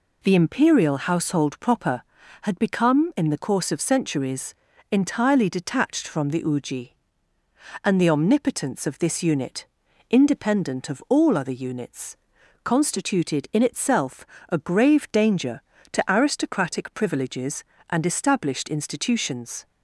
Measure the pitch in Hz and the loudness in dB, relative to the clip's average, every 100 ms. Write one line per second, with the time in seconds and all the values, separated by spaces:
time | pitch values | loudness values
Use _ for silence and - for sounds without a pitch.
0 | _ _ 196 190 160 - 320 294 156 139 | _ _ 2 4 4 4 6 6 4 0
1 | - 175 - 175 147 - - 233 165 123 | -2 -2 0 0 0 0 -2 0 0 -4
2 | _ _ - - - 180 220 - 240 269 | _ _ -20 -8 -6 -2 -4 0 2 4
3 | 339 - 156 151 - 196 - 156 - 262 | 2 0 0 0 -2 -2 -2 -4 0 0
4 | - 143 135 131 - _ _ _ _ 202 | 0 -4 -4 -6 -10 _ _ _ _ -2
5 | 185 - 247 285 190 180 - 262 - - | -2 0 2 4 2 -2 -4 -4 -4 -6
6 | - 165 143 151 160 147 - 131 123 _ | -8 -4 -2 -2 -2 -4 -4 -10 -10 _
7 | _ _ _ _ _ _ - - 208 190 | _ _ _ _ _ _ -20 -4 0 4
8 | 175 151 170 294 - - 139 - - - | 4 4 4 2 0 -4 -10 -6 -6 -2
9 | 170 - 170 143 123 - - _ _ _ | -4 -2 -2 -2 -4 -10 -18 _ _ _
10 | _ 240 285 - 214 208 147 131 - 135 | _ 4 6 4 0 -2 -2 -6 -8 -12
11 | - 285 320 175 131 127 127 123 - - | 0 2 4 2 -2 -6 -6 -8 -12 -14
12 | - - _ _ _ _ - 254 294 196 | -16 -18 _ _ _ _ -2 0 2 -2
13 | - 190 160 147 - 214 247 - - 226 | -2 -2 0 -4 -2 0 0 0 0 0
14 | 131 - - - - 160 - 180 269 302 | 0 -8 -20 -20 -6 -6 -2 2 4 4
15 | - 214 220 185 127 113 _ _ _ - | 2 0 2 0 -4 -8 _ _ _ -4
16 | - 196 285 - 302 - 170 - - - | 0 2 2 -2 -4 -2 -4 -4 -10 -4
17 | 208 139 131 131 127 - - _ _ 170 | -2 -2 -4 -6 -6 -8 -16 _ _ -2
18 | 165 - 277 277 147 131 - 151 - 147 | -2 0 0 0 -2 -6 -6 -6 -6 -6
19 | - 233 - 123 117 - - _ | -2 -2 -2 -8 -10 -14 -16 _